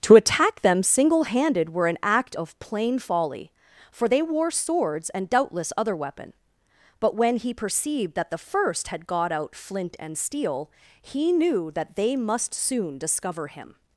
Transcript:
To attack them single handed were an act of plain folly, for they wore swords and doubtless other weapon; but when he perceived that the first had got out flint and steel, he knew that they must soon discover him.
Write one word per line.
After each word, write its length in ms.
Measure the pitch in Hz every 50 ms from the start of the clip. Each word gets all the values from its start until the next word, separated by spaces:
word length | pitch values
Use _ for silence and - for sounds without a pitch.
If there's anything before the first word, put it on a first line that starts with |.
To 140 | - - 220
attack 460 | 220 - - - - 311 427 - -
them 200 | - 196 180 185
single 440 | 190 - - - 277 311 330 320 302
handed 440 | - 202 247 294 320 269 180 160 165
were 180 | 160 180 170
an 120 | 170 170 -
act 340 | - 208 208 240 254 - -
of 240 | 160 170 - - _
plain 400 | - - 226 208 226 240 254 254
folly, 520 | - - 180 170 165 147 131 101 - - _ _ _ _ _ - - -
for 160 | _ - 240
they 140 | 226 254 277
wore 300 | 330 330 311 311 320 339
swords 580 | - - - - 330 349 247 160 151 165 165 -
and 200 | - 196 190 180
doubtless 440 | 247 247 - - - 175 160 - -
other 200 | - 220 220 196
weapon; 380 | 156 143 139 _ - - - - _ _ _ _ _ _ _ _ _ _ _ _ _
but 160 | 226 220 -
when 200 | 214 233 233 247
he 160 | 226 - 247 233
perceived 640 | - 220 196 - - - 294 302 269 202 170 -
that 140 | 175 165 -
the 60 | 165
first 500 | 165 - - - 392 403 226 165 - -
had 200 | - 196 160 170
got 240 | - 180 170 170 175
out 240 | 165 156 151 - -
flint 400 | - - - 190 196 180 175 - -
and 180 | - 156 156
steel, 520 | - - - - 294 277 175 135 131 156 _ _ _ _ - _ _
he 300 | _ - - 269 302 339
knew 380 | 359 330 320 349 277 190 165 160
that 240 | 143 170 156 - -
they 200 | - 202 233 277
must 380 | 269 233 208 220 240 - - -
soon 460 | - - - 262 240 196 160 139
discover 500 | 135 151 160 - - - 185 170 165 151
him. 280 | 143 - 147 98 - - _ _ _ _